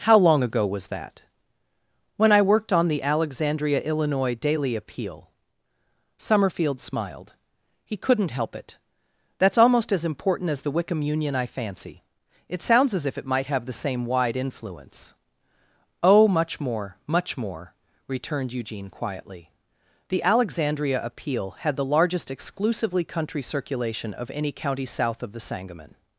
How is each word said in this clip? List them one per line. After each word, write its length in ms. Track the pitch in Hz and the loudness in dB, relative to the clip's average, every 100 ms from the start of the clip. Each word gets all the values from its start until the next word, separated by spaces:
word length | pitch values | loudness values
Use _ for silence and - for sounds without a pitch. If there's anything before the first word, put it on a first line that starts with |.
"How 120 | - 220 | 8 8
long 240 | 180 151 | 8 6
ago 240 | 123 117 | 2 0
was 220 | 104 101 - | 0 -2 -6
that?" 340 | 92 53 - _ _ _ _ _ _ _ _ _ - | -8 -8 -14 _ _ _ _ _ _ _ _ _ 0
"When 140 | 214 | 4
I 100 | 208 | 6
worked 320 | 196 220 214 | 6 2 4
on 140 | 202 170 | 2 2
the 160 | 151 | 0
Alexandria, 800 | 143 151 160 131 151 151 147 143 | 0 0 0 0 -2 0 0 0
Illinois, 520 | - 156 151 139 131 | 0 -2 0 0 0
Daily 420 | 120 147 151 139 | 0 -2 0 0
Appeal." 540 | 110 - - 101 80 80 _ _ _ _ _ _ _ _ _ | -2 -6 -8 -6 -8 -18 _ _ _ _ _ _ _ _ _
Summerfield 640 | - 208 196 - 156 135 | 2 4 4 2 -2 -2
smiled. 520 | - 127 98 69 - _ _ _ _ _ | -6 -6 -6 -10 -16 _ _ _ _ _
He 140 | _ 214 | _ -6
couldn't 340 | - 226 190 | 0 2 0
help 240 | 123 113 | -2 -6
it. 220 | - - - _ _ _ _ _ _ | -6 -14 -20 _ _ _ _ _ _
"That's 180 | 190 233 | 2 6
almost 340 | 240 247 226 | 6 6 2
as 140 | 185 | 0
important 460 | 160 151 196 175 175 | 0 -2 -2 0 -2
as 100 | 143 | -2
the 100 | 147 | -2
Wickham 300 | 151 170 160 | -4 -2 -2
Union, 340 | 147 151 147 | 0 -2 -2
I 100 | 135 | -2
fancy. 600 | 123 - 110 92 - - _ _ _ _ _ | -4 -6 -8 -8 -14 -18 _ _ _ _ _
It 140 | 175 | -8
sounds 320 | - 240 269 | 2 4 4
as 120 | 196 | 0
if 120 | 139 - | -2 -6
it 80 | |
might 220 | 135 131 135 | -2 -2 0
have 180 | 139 | -4
the 160 | 120 120 | -4 -6
same 240 | 143 123 | -4 -2
wide 320 | 120 127 120 123 | -2 0 0 -2
influence." 800 | 131 - 104 82 67 - - _ _ _ _ _ _ _ _ _ | -6 -8 -12 -12 -16 -20 -20 _ _ _ _ _ _ _ _ _
"Oh, 280 | 180 208 214 | 6 8 8
much 320 | 175 165 - | 4 0 -4
more, 340 | 139 110 101 - | -4 -4 -6 -12
much 300 | - 175 - | -2 -2 -2
more," 380 | - 107 82 85 _ _ _ - | -6 -6 -6 -12 _ _ _ -8
returned 460 | 131 - 147 127 | -8 -4 -4 -4
Eugene 360 | 123 110 104 98 | -6 -6 -10 -10
quietly. 600 | - 110 95 - 92 85 _ _ _ _ _ _ | -6 -6 -6 -12 -16 -18 _ _ _ _ _ _
"The 160 | 185 | 0
Alexandria 800 | 175 226 214 156 147 147 143 131 | 2 2 2 0 0 0 0 -2
Appeal 480 | 120 - - 123 98 - | -4 -8 -4 -4 -4 -4
had 100 | 160 | -4
the 160 | 139 135 | -2 0
largest 400 | 151 175 175 - | 2 2 0 -6
exclusively 720 | 139 - - 214 226 208 180 | -10 -12 -2 -2 0 -2 -2
country 380 | 170 170 156 151 | -2 -4 -4 -6
circulation 720 | 131 143 - 123 117 110 110 | -4 -6 -4 -4 -2 -4 -8
of 180 | - 120 | -8 -8
any 220 | 147 151 | -4 -6
county 320 | - 143 135 | -4 -4 -4
south 360 | 131 - 120 113 | -6 -2 -2 -2
of 120 | 113 | -8
the 80 | 113 | -10
Sangamon." 540 | - 104 92 82 71 _ _ | -8 -8 -8 -12 -16 _ _